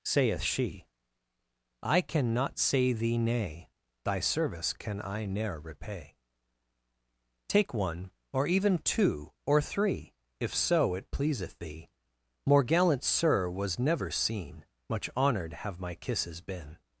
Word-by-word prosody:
Saith - - +2
she," - - -1 1.0
I 180 +3 +4
can 140 -9 0
not 130 +4 -1
say 130 -2 +4
thee 115 0 0
nay; 115 -8 -2 0.3
Thy - - 0
service - - 0
can 105 -1 -6
I 105 +2 -5
ne'er 100 -3 -3
repay. 80 +3 -11 1.3
Take 205 -6 +3
one, 95 -3 -3 0.2
or 135 +2 +1
even 190 0 +3
two, 175 - +1
or 150 +1 +5
three, 200 +6 -2 0.3
If - - -3
so 90 - +3
it 95 - -9
pleaseth 140 - -2
thee. 80 -1 -10 0.6
More 140 0 +7
gallant 165 0 +3
sir 105 - +4
was 95 0 -3
never 155 +7 +1
seen; 105 -9 -2 0.2
Much - - -2
honored 120 -11 +1
have 100 -4 -7
my 90 -1 -6
kisses 85 0 -3
been." 85 -5 -10
110 Hz, 135 wpm, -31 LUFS, 90-140 Hz, 1.3 s, More